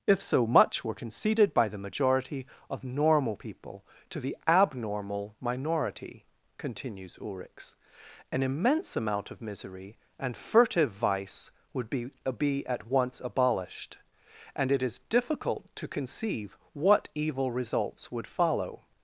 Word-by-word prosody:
If 195 -1 +6
so 120 - +3
much 115 - +6
were 110 -2 -3
conceded 210 - +2
by 115 - +5
the 105 - -8
majority 130 +6 0 0.2
of - - -6
normal 140 -2 +3
people - - -12 0.3
to - - -5
the 135 - -4
abnormal 105 - +2
minority, 135 +6 -2 0.3
continues 95 -3 -7
Ulrichs, 95 -3 -9 0.6
an 130 - 0
immense 195 - +2
amount 105 -2 -1
of - - -13
misery 100 -1 -8 0.2
and 125 -5 -4
furtive 180 - +5
vice 95 -1 -1 0.2
would 120 -3 -4
be 125 -3 -2 0.3
be 140 -1 0
at 120 -2 -4
once 130 -1 +2
abolished. 125 -7 -1 0.6
And 135 0 +1
it 135 -2 +3
is 125 -2 -2
difficult 245 +6 +1
to - - -6
conceive 110 - -3 0.2
what 190 +8 +4
evil 145 -4 -1
results 125 -1 -2
would - - -5
follow. - - 0
125 Hz, 130 wpm, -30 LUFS, 110-150 Hz, 0.6 s, If